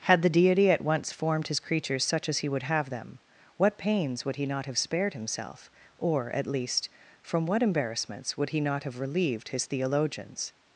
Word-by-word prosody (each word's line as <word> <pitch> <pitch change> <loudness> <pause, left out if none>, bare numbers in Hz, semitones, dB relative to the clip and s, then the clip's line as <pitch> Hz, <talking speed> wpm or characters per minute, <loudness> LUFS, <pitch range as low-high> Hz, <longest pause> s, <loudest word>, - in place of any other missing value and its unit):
Had 180 -3 +7
the 180 - +6
Deity 185 +3 +6
at 165 - +3
once 155 0 0
formed 155 -1 -1
his 150 - +1
creatures 135 -5 -1
such 160 -1 0
as 150 -2 +1
he 145 - -2
would 135 -2 -2
have 150 0 0
them, 125 -4 -10 0.4
what 205 +3 +3
pains 170 -13 -1
would 135 - -3
he 140 -1 -2
not 140 0 -3
have 130 -3 -4
spared 190 +8 +1
himself, 110 -3 -7 0.3
or, 150 -8 0
at 140 - -2
least, 130 -3 -1 0.3
from 165 -1 -1
what 220 +7 +2
embarrassments 135 - -1
would 145 -1 -2
he 155 - 0
not 140 -1 -1
have 130 -4 -8
relieved 135 -4 -1
his 130 -1 -1
theologians! 140 +2 -2
145 Hz, 195 wpm, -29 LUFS, 135-165 Hz, 0.4 s, Had